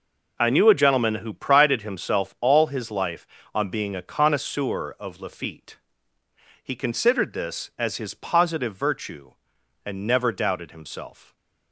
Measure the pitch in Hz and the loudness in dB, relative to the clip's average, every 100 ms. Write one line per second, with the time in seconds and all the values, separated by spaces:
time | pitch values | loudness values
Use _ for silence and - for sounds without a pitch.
0 | _ _ _ _ 117 139 220 156 139 135 | _ _ _ _ 2 6 6 6 4 4
1 | 113 107 110 92 - 143 147 131 104 95 | 2 0 -6 -10 4 6 6 2 -4 -8
2 | - 104 95 _ 123 147 156 135 113 104 | 0 0 0 _ 4 4 4 -2 -4 -2
3 | 92 82 _ - - 107 101 107 104 95 | -2 -4 _ -20 -6 -4 -2 -2 -2 -4
4 | - - 151 147 - - 135 95 76 - | -6 0 2 2 -4 -4 -2 -2 -6 -8
5 | 101 85 92 - 117 76 - - _ _ | -12 -10 -14 -10 -12 -12 -20 -20 _ _
6 | _ _ _ _ _ _ - 127 120 117 | _ _ _ _ _ _ -12 -6 -4 0
7 | 233 254 147 95 85 - - - 117 - | 2 2 -2 -4 -6 -8 -14 -4 -4 -4
8 | 110 - - 170 175 160 123 98 143 139 | -10 -10 0 2 2 -2 -6 -4 -4 -4
9 | - 78 67 _ _ _ _ _ 104 98 | -10 -14 -16 _ _ _ _ _ -10 -6
10 | 104 127 123 101 104 90 82 82 78 - | 0 0 0 0 -2 -2 -8 -16 -14 -12
11 | 71 - - _ _ _ _ | -14 -18 -20 _ _ _ _